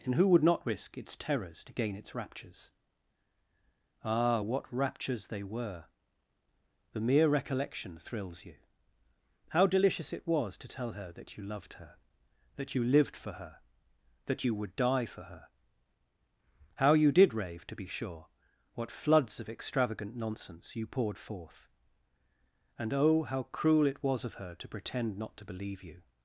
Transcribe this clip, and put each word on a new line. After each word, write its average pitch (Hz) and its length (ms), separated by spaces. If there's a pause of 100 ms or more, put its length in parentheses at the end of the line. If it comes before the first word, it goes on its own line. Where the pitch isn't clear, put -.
And 127 120
who 185 120
would 175 160
not 170 220
risk - 320
its - 180
terrors 101 480
to - 100
gain 107 220
its - 200
raptures? - 560 (1300)
Ah, 117 380
what 110 320
raptures 123 560
they 101 160
were! 98 420 (1080)
The 110 80
mere 139 260
recollection 131 720
thrills 95 480
you. 80 100 (920)
How 180 160
delicious 185 480
it - 140
was 139 300
to - 100
tell 123 240
her 90 200
that - 240
you 101 80
loved 101 300
her, 80 220 (600)
that - 180
you 123 100
lived 135 320
for 98 180
her, 82 240 (680)
that 131 200
you 120 100
would 104 220
die 127 320
for - 160
her! 87 240 (1300)
How 139 180
you 151 180
did 160 220
rave, 90 340
to - 80
be 92 120
sure, 87 400 (480)
what 117 160
floods 151 480
of 110 100
extravagant 110 680
nonsense 110 600
you 110 100
poured 110 320
forth, - 500 (1080)
and 113 160
oh, 156 300
how 135 200
cruel 156 440
it 139 180
was 135 220
of 117 100
her 90 200
to - 120
pretend 110 500
not 107 200
to 104 80
believe 98 380
you! 85 220 (180)